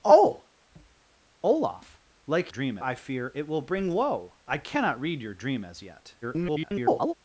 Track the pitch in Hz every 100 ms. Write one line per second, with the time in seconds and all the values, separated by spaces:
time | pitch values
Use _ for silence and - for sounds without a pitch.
0 | - 320 403 - - _ _ - - _
1 | _ _ _ _ 185 311 123 90 - -
2 | _ _ - 160 - 117 135 104 127 123
3 | - 131 123 143 151 156 131 190 190 175
4 | 277 120 90 _ - 143 - 294 214 120
5 | 156 156 110 92 120 127 90 85 98 82
6 | - - 117 156 175 151 160 202 123 -
7 | 311 339